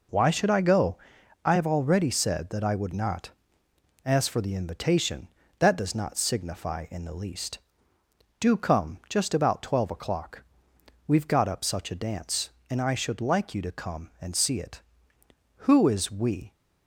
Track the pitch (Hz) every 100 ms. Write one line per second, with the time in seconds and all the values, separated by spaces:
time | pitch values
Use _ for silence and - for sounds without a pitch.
0 | _ 95 127 - 202 202 180 190 92 -
1 | - - _ _ - 180 160 156 135 190
2 | 156 - 110 82 87 104 104 104 98 92
3 | 107 90 - _ _ _ _ _ _ _
4 | 131 135 - 120 98 95 87 85 - 170
5 | - 73 - _ _ _ 185 185 95 110
6 | 98 - - 117 87 82 - 80 82 90
7 | 85 80 98 90 - - _ _ _ _
8 | _ _ _ _ 233 220 - 127 80 92
9 | _ - - 156 143 - - 135 101 -
10 | - 87 - - _ _ _ _ - _
11 | - 151 151 143 101 92 - 101 - 87
12 | 107 98 - - - _ _ 127 127 127
13 | - 110 117 185 - 104 90 - 92 80
14 | 85 _ 90 87 - 117 - - _ _
15 | _ _ _ _ _ _ - 285 165 101
16 | - 101 120 92 104 _ _ _